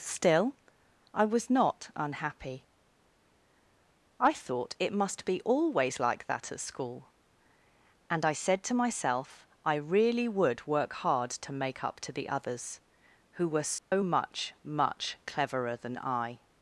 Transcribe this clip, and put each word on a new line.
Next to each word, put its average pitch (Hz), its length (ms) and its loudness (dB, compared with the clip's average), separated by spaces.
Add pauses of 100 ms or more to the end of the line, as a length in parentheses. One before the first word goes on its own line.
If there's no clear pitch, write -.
Still, 185 500 4 (600)
I 214 120 4
was 220 220 0
not 254 480 2
unhappy. 147 720 -6 (1500)
I 214 140 6
thought - 460 -6
it 175 120 0
must 196 340 -2
be 185 180 -2
always 226 560 2
like 120 260 0
that - 260 -6
at 135 80 -10
school, 127 540 -8 (960)
and 165 160 0
I 156 80 6
said 190 300 2
to 247 180 0
myself 135 680 -2 (160)
I 156 120 2
really 220 520 2
would 180 380 2
work 147 280 0 (120)
hard 127 240 2
to - 220 -8
make 135 320 -4
up - 160 -4
to - 120 -10
the 135 180 -6
others, 123 520 -6 (520)
who 175 140 0
were 156 160 0
so - 380 0
much, - 640 0
much - 640 -2
cleverer 127 500 -2
than 123 220 -8
I. 123 440 -4 (200)